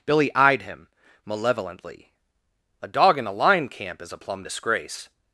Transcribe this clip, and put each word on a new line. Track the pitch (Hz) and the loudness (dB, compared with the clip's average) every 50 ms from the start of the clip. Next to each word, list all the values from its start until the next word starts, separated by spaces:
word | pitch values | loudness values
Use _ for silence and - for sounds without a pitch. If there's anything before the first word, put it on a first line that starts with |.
| _ | _
Billy | - 147 156 147 127 - | 2 2 2 2 2 4
eyed | 127 139 139 139 113 98 | 6 6 6 6 4 -2
him | 104 85 73 82 _ _ _ _ _ _ _ _ | -12 -14 -16 -18 _ _ _ _ _ _ _ _
malevolently. | 101 107 107 107 123 123 113 95 87 87 87 - 85 - - - _ _ _ _ _ _ _ _ _ _ _ _ _ _ _ | -8 -6 0 2 0 0 0 -2 -8 -10 -12 -14 -16 -16 -16 -20 _ _ _ _ _ _ _ _ _ _ _ _ _ _ _
"A | - | -14
dog | 101 - 139 165 190 156 | -6 2 4 4 4 4
in | 139 117 | 2 -4
a | 104 | -6
line | 98 107 131 180 196 175 143 | -4 0 2 2 2 2 -2
camp | 110 - - 104 90 85 - | -6 -10 -12 -10 -10 -10 -12
is | 87 - | -12 -14
a | 92 | -14
plumb | - - - 98 98 | -14 -10 -10 -10 -10
disgrace! | 92 90 - - - 113 113 92 76 - - - - _ _ _ _ _ | -10 -12 -12 -8 -2 -2 -2 -2 -2 -8 -14 -14 -16 _ _ _ _ _